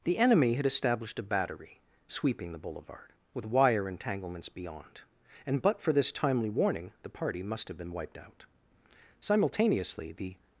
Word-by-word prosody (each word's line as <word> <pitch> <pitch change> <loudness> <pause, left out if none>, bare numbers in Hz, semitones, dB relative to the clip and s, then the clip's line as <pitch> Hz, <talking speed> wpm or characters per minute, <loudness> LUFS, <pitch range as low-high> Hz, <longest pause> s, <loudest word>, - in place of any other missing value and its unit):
The 175 - +1
enemy 185 - +6
had 140 +2 -2
established 120 -5 +1
a - - -4
battery 100 - -3 0.3
sweeping 85 -1 -2
the - - -9
boulevard, - - -12 0.2
with - - -6
wire 115 -4 +4
entanglements 90 -1 -6
beyond, 85 -5 -12 0.4
and 135 +1 0
but 200 +3 +3
for 155 - +1
this 140 -2 +4
timely 125 -6 +1
warning 105 - 0
the - - -10
party 90 - -4
must 110 +2 -4
have - - -10
been 85 -1 -9
wiped 80 -3 -8
out. - - -19 0.7
Simultaneously 205 - +2
the 95 +2 -9
110 Hz, 160 wpm, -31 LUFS, 90-140 Hz, 0.7 s, enemy